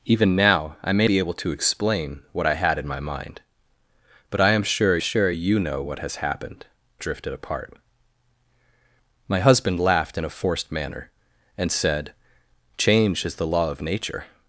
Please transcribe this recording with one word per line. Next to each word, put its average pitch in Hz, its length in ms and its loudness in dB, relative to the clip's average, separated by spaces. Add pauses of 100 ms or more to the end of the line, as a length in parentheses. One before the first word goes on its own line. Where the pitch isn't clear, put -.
Even 107 300 4
now 90 480 4
I 95 100 0
may 104 140 4
be 98 120 4
able 90 160 -2
to - 180 -4
explain 78 680 -2 (120)
what 82 140 -2
I 78 80 4
had 80 240 0
in 73 80 -8
my 69 140 -6
mind. 73 400 -8 (880)
But 95 100 -4
I 98 120 6
am 107 120 2
sure 95 360 2
sure 98 320 0
you 87 280 0
know 69 240 -2
what 69 180 -8
has - 160 -8
happened. - 480 -8 (340)
Drifted 73 340 -6
apart." - 400 -8 (1500)
My 95 140 0
husband 98 400 4
laughed 87 380 2
in 80 60 -4
a 76 60 -6
forced - 400 -4
manner, 71 400 -6 (460)
and 90 160 -2
said: 73 400 -2 (640)
"Change 104 480 2
is 85 120 -6
the 82 100 -4
law 82 240 0
of 69 100 -10
nature." - 460 -6 (220)